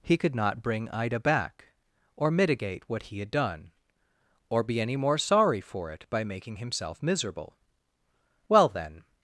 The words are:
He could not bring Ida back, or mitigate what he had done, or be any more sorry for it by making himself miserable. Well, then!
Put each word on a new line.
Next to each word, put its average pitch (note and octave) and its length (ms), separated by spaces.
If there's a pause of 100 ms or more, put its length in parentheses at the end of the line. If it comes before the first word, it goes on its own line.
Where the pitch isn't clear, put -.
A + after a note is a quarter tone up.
He E3+ 160
could D3+ 180
not G#2+ 260
bring A2+ 280
Ida A#2 300
back, B2 480 (480)
or D3+ 160
mitigate C#3 580
what A2 140
he G2+ 160
had G#2 120
done, F2 400 (800)
or A2+ 140
be A#2 180
any A#2+ 140
more C#3 220
sorry F#3+ 440
for E2+ 300
it D#2+ 180
by A2 140
making G2+ 340
himself G2+ 440
miserable. C#3+ 540 (920)
Well, G#3 200
then! D#2+ 360 (200)